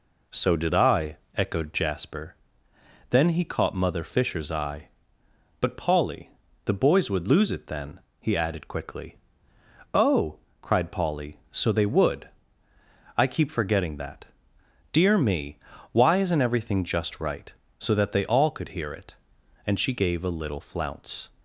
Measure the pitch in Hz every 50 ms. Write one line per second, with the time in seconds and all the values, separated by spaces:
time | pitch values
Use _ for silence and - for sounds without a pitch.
0 | _ _ _ _ _ _ - - - 92 85 78 80 80 82 92 113 131 113 87
1 | 78 76 73 _ _ _ _ - 95 - - 82 80 76 - - 85 76 73 -
2 | - - - 76 78 87 - _ _ _ _ _ _ _ _ _ _ - - _
3 | - _ - 127 156 170 165 170 170 - - - 104 - - 92 92 90 82 85
4 | 78 - - 131 127 - - 82 78 76 82 76 76 73 73 73 - _ _ _
5 | _ _ _ _ _ _ _ _ _ _ _ _ - 123 - - - - 185 180
6 | 127 80 76 - - - _ _ _ _ _ _ _ - 104 98 127 143 175 196
7 | 165 - 98 92 82 98 139 190 214 160 95 - - - 80 73 71 71 82 -
8 | _ _ _ _ - 113 101 82 82 82 78 80 - _ - 82 - - - -
9 | 73 76 - - _ _ _ _ _ _ _ _ _ _ - - - _ - 185
10 | 226 277 294 151 87 78 - - _ _ _ _ - - 110 92 87 82 - 95
11 | 85 78 76 73 73 76 - - _ _ - - - 117 101 107 104 101 123 180
12 | 185 110 69 69 - - - _ _ _ _ _ _ _ _ _ _ _ _ _
13 | _ - - - 123 131 - - 156 143 - - 107 92 107 98 90 82 76 71
14 | 73 69 69 - - - _ _ _ _ _ _ _ _ _ _ _ _ - 160
15 | 180 196 214 196 139 107 92 78 71 73 - _ - - - - - - - 113
16 | 123 147 175 196 196 175 175 147 127 117 120 120 110 - 104 95 90 - - 85
17 | 82 - - - 80 76 71 71 - - - _ _ _ _ _ - - 107 101
18 | 101 - - 101 98 - 113 131 151 156 - - 90 - - 90 78 73 73 -
19 | - - - _ _ _ _ _ _ _ _ _ _ 107 101 - - - 123 -
20 | 98 90 87 85 87 92 85 80 78 73 73 71 - - - 87 80 71 69 -
21 | - - - - - - _ _